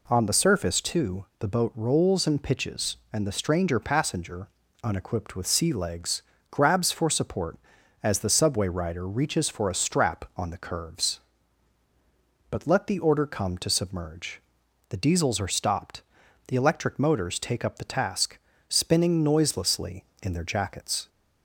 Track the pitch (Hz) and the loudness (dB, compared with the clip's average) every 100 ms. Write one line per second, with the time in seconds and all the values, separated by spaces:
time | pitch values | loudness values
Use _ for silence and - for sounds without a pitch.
0 | - 120 104 - 185 202 90 - - 175 | 2 2 4 4 4 4 2 -2 -2 -2
1 | 113 92 - _ 101 117 117 - 113 151 | -2 -4 -10 _ -2 0 0 0 2 4
2 | 180 190 - 143 - 127 - - - - | 4 2 2 0 0 -2 -2 -6 -8 -8
3 | _ 110 104 - - 160 190 113 - 143 | _ -4 -2 -2 0 2 2 0 2 0
4 | - 92 85 87 95 _ _ _ 117 95 | 0 -6 -8 -10 -12 _ _ _ -4 -4
5 | - 113 - 95 90 - 165 120 85 85 | -2 -4 -4 -8 -2 0 0 0 -4 -6
6 | 85 - _ _ _ - 143 185 170 - | -6 -8 _ _ _ 4 4 6 0 0
7 | 160 - 127 - 82 - _ _ _ _ | 0 0 -2 -2 -4 -6 _ _ _ _
8 | 110 101 107 - 160 123 95 90 85 87 | 0 2 2 4 4 4 0 0 -4 -4
9 | 92 107 151 165 147 - 101 85 - 143 | -4 -2 0 0 -2 0 -2 0 0 2
10 | 101 78 - - 87 87 - 87 82 82 | 2 0 -12 -6 -6 -6 -8 -8 -8 -4
11 | - - _ _ _ _ _ _ _ _ | -4 -4 _ _ _ _ _ _ _ _
12 | _ _ _ _ _ 117 - 196 202 190 | _ _ _ _ _ -6 2 2 2 0
13 | 160 147 143 - 95 90 101 - 95 92 | 2 2 0 -2 -4 -2 -2 -2 -2 -6
14 | 80 82 - - _ _ _ _ _ 101 | -10 -12 -14 -14 _ _ _ _ _ 0
15 | 139 180 143 104 98 - 107 101 - - | 2 4 2 0 -2 0 0 0 -4 -20
16 | _ _ _ _ - 127 139 - - - | _ _ _ _ -2 2 2 2 -4 0
17 | 147 139 87 - - 120 123 - 117 - | 0 2 -2 -6 -4 -2 -4 -6 -6 -2
18 | 104 95 - - _ _ _ - - 165 | -2 -2 -4 -6 _ _ _ -4 2 4
19 | 175 165 151 151 151 - 90 - 92 92 | 4 4 4 4 2 0 -2 -2 -4 -10
20 | _ _ 98 85 85 107 95 - - - | _ _ -6 -4 -2 -2 -2 -6 -8 -8
21 | - _ _ _ | -8 _ _ _